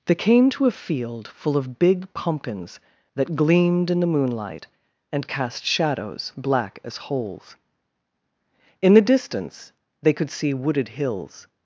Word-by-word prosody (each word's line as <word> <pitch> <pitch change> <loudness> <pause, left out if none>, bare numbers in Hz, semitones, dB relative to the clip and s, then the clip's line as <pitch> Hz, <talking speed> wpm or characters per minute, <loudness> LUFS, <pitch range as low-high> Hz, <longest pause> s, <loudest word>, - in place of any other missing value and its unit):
They 175 - +3
came 240 +8 +5
to 275 0 0
a 255 - +5
field 120 - -6
full 150 -2 -4
of 130 -3 -3
big 185 +1 +3
pumpkins 120 - -6 0.4
that 140 +4 -2
gleamed 175 +3 +3
in 175 0 +1
the 175 -1 +1
moonlight 120 -8 -3 0.4
and - - -4
cast - - -5
shadows - - -1
black 130 -6 -2
as 120 +4 -11
holes. 115 -9 -6 1.3
In 190 +2 +8
the 220 -1 +9
distance 260 -1 -1 0.3
they 155 -1 +4
could 150 -1 -4
see 145 -2 -2
wooded 135 -2 -2
hills. 120 -6 -6
150 Hz, 145 wpm, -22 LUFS, 125-175 Hz, 1.3 s, the